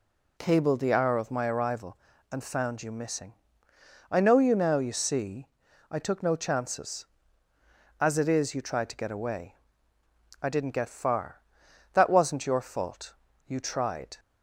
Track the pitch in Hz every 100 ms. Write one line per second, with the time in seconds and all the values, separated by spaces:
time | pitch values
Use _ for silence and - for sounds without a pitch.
0 | _ _ _ _ - 165 147 131 131 117
1 | 131 120 110 123 117 117 120 120 95 -
2 | _ _ _ 135 - 139 123 117 113 113
3 | 117 - 98 _ _ _ _ _ - -
4 | _ 180 202 254 254 214 170 147 127 -
5 | - 139 101 104 135 _ _ _ _ 156
6 | - 190 175 165 - 135 131 - - -
7 | - _ _ _ _ _ _ _ _ _
8 | 151 151 151 160 143 135 - 123 113 -
9 | 110 104 117 101 87 _ _ _ _ _
10 | _ _ _ - 139 147 139 127 117 -
11 | 131 117 - - _ _ _ - _ 190
12 | 185 180 147 143 - 127 - - 90 -
13 | - _ _ _ _ 131 - 135 123 80
14 | 64 - _ _